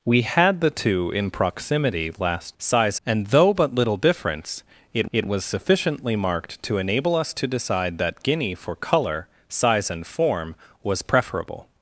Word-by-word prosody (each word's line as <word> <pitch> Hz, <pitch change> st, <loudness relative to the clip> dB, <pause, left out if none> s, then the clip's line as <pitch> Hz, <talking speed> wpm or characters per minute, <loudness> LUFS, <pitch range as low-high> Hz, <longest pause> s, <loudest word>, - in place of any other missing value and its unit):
We 120 Hz, +1 st, +4 dB
had 175 Hz, -, +4 dB
the 160 Hz, -2 st, +4 dB
two 95 Hz, -10 st, 0 dB
in 100 Hz, -1 st, -1 dB
proximity 95 Hz, -, -1 dB
last 90 Hz, -2 st, -3 dB
size, 110 Hz, -4 st, +2 dB
and 110 Hz, -4 st, 0 dB
though 165 Hz, -, +7 dB
but 155 Hz, -10 st, +1 dB
little 115 Hz, -4 st, +2 dB
difference, -, -, 0 dB, 0.3 s
it -, -, 0 dB
it -, -, 0 dB
was 100 Hz, -2 st, -2 dB
sufficiently 165 Hz, -, 0 dB
marked 90 Hz, -5 st, -3 dB
to 105 Hz, -, -1 dB
enable 120 Hz, -, +1 dB
us 160 Hz, -3 st, -1 dB
to 135 Hz, -, -2 dB
decide 95 Hz, -9 st, -2 dB
that 85 Hz, -, -2 dB
Guinea 140 Hz, -, 0 dB
for -, -, -9 dB
color, -, -, 0 dB, 0.2 s
size 110 Hz, -5 st, +2 dB
and 85 Hz, 0 st, -8 dB
form, 85 Hz, -, -1 dB, 0.3 s
was -, -, -2 dB
preferable. -, -, -1 dB
110 Hz, 160 wpm, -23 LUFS, 95-145 Hz, 0.3 s, though